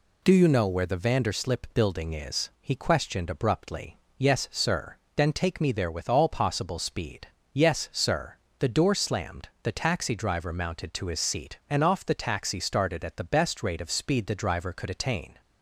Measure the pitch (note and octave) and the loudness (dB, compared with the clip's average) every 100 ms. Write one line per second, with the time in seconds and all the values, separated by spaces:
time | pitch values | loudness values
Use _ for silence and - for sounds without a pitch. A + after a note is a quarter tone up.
0 | _ _ - F#3 F3 B2+ G2+ F2+ F2+ F#2 | _ _ 6 8 8 6 4 0 0 0
1 | A2+ C3 G#2+ - - B2 - - G#2 E2 | 2 2 0 -2 -2 -4 -2 2 2 0
2 | D#2+ D#2+ D2 - - _ - C3 - D#3+ | -6 -6 -6 -6 -6 _ -6 -4 2 0
3 | - G2 E2+ E2+ A2 G2 - D#2+ D#2+ - | 0 -4 -4 -2 0 0 -4 -12 -12 -18
4 | _ _ C3 C3+ - - - F2 - - | _ _ 2 2 -2 -2 0 0 -2 -18
5 | _ - D3 - F#3 - D3 G#2+ F2 E2 | _ 2 2 2 -2 0 -2 0 -2 -4
6 | - B2+ D#3+ - G2+ - E2+ F2+ - - | 2 4 4 2 0 0 -6 -6 -6 -6
7 | D2+ - - _ _ C#3 D#3+ C#3+ - - | -8 -10 -20 _ _ 2 4 4 -4 -2
8 | - D#2+ B1+ - _ _ C3+ A2+ F3+ G3 | 0 -2 -4 -18 _ _ 2 4 4 4
9 | - G#2 - C2+ - _ A#2 - D#3+ F3 | 0 -2 -4 -12 -16 _ -6 -2 -2 -2
10 | - G#2+ G#2+ E2+ E2+ F2 E2+ E2 E2+ - | -2 -2 0 -2 -4 -4 -4 -6 -10 -6
11 | F#2 D#2+ - E2 C2 - _ C#3+ D#3+ F#3+ | -6 -4 -4 -4 -10 -18 _ 0 2 0
12 | - D#3 - G2+ - F#2+ - G#2+ F#2+ E2+ | -2 -4 -2 -4 -4 -6 -2 0 0 -2
13 | D#2 - F2+ D3 E3+ - G#2 E2 E2+ - | -8 -8 0 2 0 -2 -4 -4 -4 -6
14 | - C3 F#2 G2+ G2+ F2 F2+ - - - | 0 -2 0 -2 0 -2 -4 -8 -8 -4
15 | C3+ G2+ - - _ _ | -4 -4 -8 -20 _ _